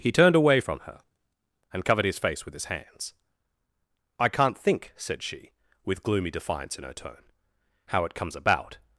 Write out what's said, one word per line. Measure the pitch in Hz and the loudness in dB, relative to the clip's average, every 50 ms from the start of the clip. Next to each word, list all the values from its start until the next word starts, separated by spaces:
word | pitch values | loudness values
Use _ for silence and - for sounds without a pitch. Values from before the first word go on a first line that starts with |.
He | - 123 | 0 2
turned | 107 - 170 180 170 | 6 8 6 8 8
away | 165 151 147 139 131 | 6 6 6 4 4
from | - - 78 67 | 2 -2 -8 -8
her, | - - - - _ _ _ _ _ _ _ _ _ _ _ _ _ _ - | -10 -16 -20 -20 _ _ _ _ _ _ _ _ _ _ _ _ _ _ -10
and | 92 90 | -4 0
covered | - 113 107 98 | 0 0 2 2
his | 98 92 - | -2 -2 -2
face | - 92 76 - - | -4 -4 -4 -6 -12
with | 76 73 | -14 -14
his | 78 - | -14 -10
hands. | - 90 76 - - _ - - - _ _ _ _ _ _ _ _ _ _ _ _ _ _ _ _ _ _ _ _ _ - | -10 -10 -10 -12 -18 _ -14 -14 -14 _ _ _ _ _ _ _ _ _ _ _ _ _ _ _ _ _ _ _ _ _ -2
"I | 120 120 | -2 0
can't | - - 139 131 110 | 2 2 2 2 0
think," | - - 202 180 - - - _ | 0 0 0 0 0 -4 -14 _
said | - - - 92 - | -14 -8 -8 -8 -8
she, | - - - - - - _ _ _ _ _ _ _ | -8 -12 -12 -14 -18 -20 _ _ _ _ _ _ _
with | 98 95 90 | -6 -6 -4
gloomy | - 110 104 98 90 85 | -2 -2 0 0 0 -2
defiance | 76 82 - - 85 71 67 - - - | -6 -6 -6 -6 -6 -6 -6 -10 -12 -12
in | 71 | -12
her | 65 - | -14 -14
tone, | - - 69 60 - _ _ _ _ _ _ _ _ _ _ _ _ _ - | -14 -14 -14 -16 -16 _ _ _ _ _ _ _ _ _ _ _ _ _ -2
"how | - 95 85 | -2 0 0
it | 82 - | -2 -4
comes | - - - - | -6 -8 -8 -8
about. | 73 - 107 95 71 - - - - _ _ _ | -2 2 2 2 2 -2 -14 -20 -20 _ _ _